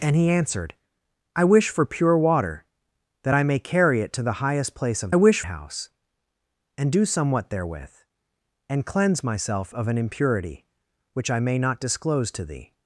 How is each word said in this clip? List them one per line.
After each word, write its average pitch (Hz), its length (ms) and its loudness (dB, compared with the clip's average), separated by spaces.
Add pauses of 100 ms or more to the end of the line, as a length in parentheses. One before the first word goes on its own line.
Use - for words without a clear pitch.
and 147 140 2
he 170 140 4
answered, 143 440 -2 (640)
"I 175 80 2
wish 214 260 6
for 156 160 0
pure 170 320 2
water 147 480 0 (580)
that 135 120 0
I 143 100 2
may 143 160 0
carry 160 420 2
it 101 120 -6
to 123 100 -6
the 117 100 -2
highest 139 400 -2
place 117 300 -4
of 98 120 -4
wish 208 260 6
house 76 480 -12 (880)
and 143 140 0
do 202 140 4
somewhat 139 440 -2
therewith 82 440 -6 (760)
and 139 180 -2
cleanse 196 380 0
myself 104 500 -4
of 113 140 -4
an 117 100 0
impurity, 110 680 -2 (480)
which 131 160 -6
I 120 100 -2
may 127 180 0
not 127 220 -2
disclose 131 520 -2
to 87 140 -8
thee." 67 280 -14 (120)